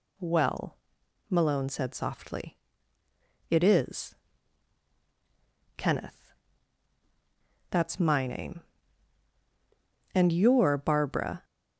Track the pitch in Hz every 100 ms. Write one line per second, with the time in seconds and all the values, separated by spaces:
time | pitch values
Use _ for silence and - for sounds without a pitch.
0 | _ _ 170 165 135 - - _ _ _
1 | _ _ _ 175 156 139 135 - 131 -
2 | 127 127 - - - _ _ _ _ _
3 | _ _ _ _ _ 165 180 185 - -
4 | - _ _ _ _ _ _ _ _ _
5 | _ _ _ _ _ _ _ - 180 -
6 | - - - _ _ _ _ _ _ _
7 | _ _ _ _ _ _ _ 175 165 -
8 | 165 143 131 - - 170 _ _ _ _
9 | _ _ _ _ _ _ _ _ _ _
10 | _ 190 180 165 220 262 160 143 - 151
11 | 147 - - 180 _ _ _